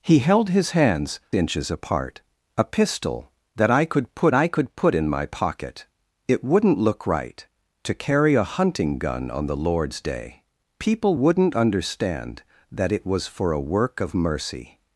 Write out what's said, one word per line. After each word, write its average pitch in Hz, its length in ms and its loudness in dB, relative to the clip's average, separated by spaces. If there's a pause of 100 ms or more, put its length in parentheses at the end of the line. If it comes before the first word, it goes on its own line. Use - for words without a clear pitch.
He 160 160 6
held 196 300 4
his 185 220 2
hands 95 480 2 (140)
inches 80 380 0
apart. 69 500 -4 (360)
"A 113 60 2
pistol, - 680 -2 (240)
that 107 160 2
I 147 140 4
could 147 300 -2
put 147 200 2
I 151 140 4
could 147 280 -2
put 170 180 2
in 78 140 2
my 71 180 -2
pocket. - 600 -8 (420)
It 123 160 0
wouldn't 175 340 4
look 107 260 0
right, 71 400 -4 (380)
to 104 100 -6
carry 147 420 2
a 107 100 2
hunting 95 520 -2
gun 64 320 -4
on 71 180 -4
the 71 100 -2
Lord's 80 440 -2
day; 60 420 -10 (360)
people 214 380 0
wouldn't 170 400 2
understand 90 880 -2 (280)
that 92 200 -2
it 104 140 -2
was 90 220 -2
for 90 240 -2
a 73 80 0
work 92 400 -2
of 95 140 -6
mercy." 76 680 -4 (160)